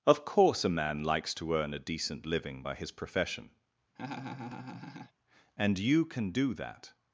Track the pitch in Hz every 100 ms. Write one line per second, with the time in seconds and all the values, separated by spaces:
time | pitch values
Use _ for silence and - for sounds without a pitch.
0 | - 147 - - 185 120 98 82 76 76
1 | 78 80 - - 80 80 76 71 - 80
2 | - 78 80 80 76 65 67 69 85 -
3 | 85 92 85 - - _ _ _ _ -
4 | 131 127 131 131 120 123 127 123 - -
5 | - _ _ _ _ - 104 95 110 156
6 | 160 127 101 90 135 85 62 55 - _
7 | _